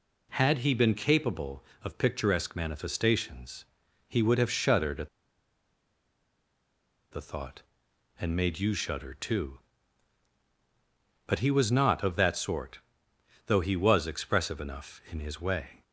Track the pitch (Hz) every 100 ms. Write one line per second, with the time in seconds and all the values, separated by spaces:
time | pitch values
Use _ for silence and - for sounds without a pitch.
0 | _ _ _ - 131 147 135 117 117 104
1 | - 151 127 82 69 69 _ - - -
2 | 127 - 107 90 - 90 80 76 - -
3 | 113 110 - 65 62 - - _ _ _
4 | _ 120 110 120 120 - - 107 76 71
5 | 78 _ _ _ _ _ _ _ _ _
6 | _ _ _ _ _ _ _ _ _ _
7 | _ 82 - 76 67 - _ _ _ _
8 | _ - 85 85 90 80 104 98 - 71
9 | 69 67 - 110 69 67 _ _ _ _
10 | _ _ _ _ _ _ _ _ _ _
11 | _ _ - 104 135 139 110 127 135 82
12 | 98 87 90 - - 80 65 - _ _
13 | _ _ _ _ - 101 87 92 101 98
14 | 76 78 - 98 - 78 71 69 - -
15 | - 80 76 76 90 90 76 - _